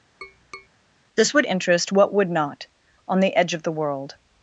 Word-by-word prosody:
This 220 +4 +3
would 300 - +4
interest 180 -1 0
what 200 0 +4
would 200 -2 +2
not, 155 -4 -4 0.4
on 190 0 0
the 190 - +1
edge 175 0 +2
of 165 - -8
the 170 - -3
world? 145 -3 -6
175 Hz, 165 wpm, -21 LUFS, 155-195 Hz, 0.4 s, would